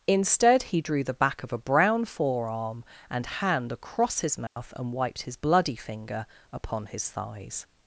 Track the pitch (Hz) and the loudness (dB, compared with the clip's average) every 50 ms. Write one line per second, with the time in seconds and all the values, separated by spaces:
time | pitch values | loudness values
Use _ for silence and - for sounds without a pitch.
0 | _ - 196 196 196 - - - 240 233 254 262 - - - 165 151 - 156 143 | _ 4 4 4 4 2 2 6 8 8 8 6 4 2 -2 -2 0 0 -2 0
1 | 131 135 123 _ 135 135 - - - 117 120 113 - 127 135 151 180 208 226 233 | 0 -2 0 _ 0 0 0 -4 -8 -6 -6 -6 0 4 4 6 6 6 2 0
2 | 233 - - - 156 135 127 120 117 113 113 113 113 113 113 117 117 - - - | -2 -4 -2 -2 0 0 0 0 -2 -2 -4 -4 -4 -6 -6 -10 -14 -16 -20 -20
3 | - _ 127 123 120 - - - 202 190 165 135 120 117 120 - - - - - | -12 _ -4 -4 -4 -4 -4 -2 0 0 0 0 0 -4 -8 -8 -10 -6 0 0
4 | 233 240 - - - 151 - - 117 - _ 117 - - - - 127 120 120 127 | 2 2 2 -2 -2 -2 -2 -4 -6 -8 _ -10 -12 -10 -8 -6 -6 -4 -2 -2
5 | 131 120 - - - 131 120 _ - 151 165 185 170 160 117 - - - 110 107 | -2 -2 -4 -6 -10 -10 -8 _ 2 4 4 6 4 2 -4 -4 -8 -10 -10 -10
6 | 110 113 117 110 117 - - - _ _ - 123 - - 123 110 104 - - 104 | -8 -6 -6 -6 -6 -8 -14 -20 _ _ -12 -10 -6 -4 -4 -4 -4 -6 -8 -8
7 | - - - 107 101 113 110 104 98 - - - - _ _ _ _ | -8 -6 -6 -6 -6 -6 -8 -12 -12 -10 -10 -12 -12 _ _ _ _